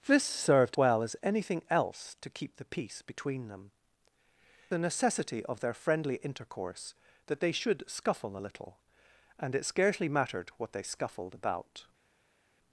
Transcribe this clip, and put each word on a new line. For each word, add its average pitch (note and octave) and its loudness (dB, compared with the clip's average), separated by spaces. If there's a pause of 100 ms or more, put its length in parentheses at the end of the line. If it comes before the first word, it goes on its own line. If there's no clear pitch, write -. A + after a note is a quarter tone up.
This C#4 8
served - 4
well B2 6
as A#2 -4
anything G3 0
else D3 0
to - -12
keep - -10
the - -14
peace - -8
between C3 -6
them; G2 -14 (1000)
a F3+ 2
necessity E3 0
of A#2+ -4
their A#2+ -2
friendly D3+ 0
intercourse - -8 (320)
that D3 -4
they F3 2
should E3+ 0
scuffle - -4
a G2 -8
little, - -14 (600)
and C#3 -4
it C3+ 0
scarcely F#3+ 2
mattered B2+ 0
what A2+ -6
they G2 -4
scuffled - -6
about. - -6 (880)